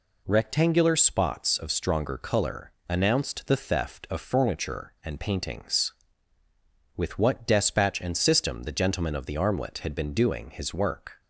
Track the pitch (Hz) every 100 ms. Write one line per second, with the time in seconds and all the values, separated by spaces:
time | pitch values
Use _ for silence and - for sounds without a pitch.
0 | _ _ - 107 - 147 165 165 165 156
1 | - - 85 - - - 76 - - 80
2 | 71 67 - 117 80 - - _ - 90
3 | 98 127 143 - - 135 - 73 60 -
4 | - 80 - 127 123 82 - 57 - _
5 | 80 73 - 95 - 57 - - - _
6 | _ _ _ _ _ _ _ _ _ -
7 | 87 - 113 - 117 107 - - 101 -
8 | 90 82 - 160 - 58 64 71 95 92
9 | 80 73 65 73 101 92 57 - 80 73
10 | 73 78 117 62 55 - 71 85 87 -
11 | - -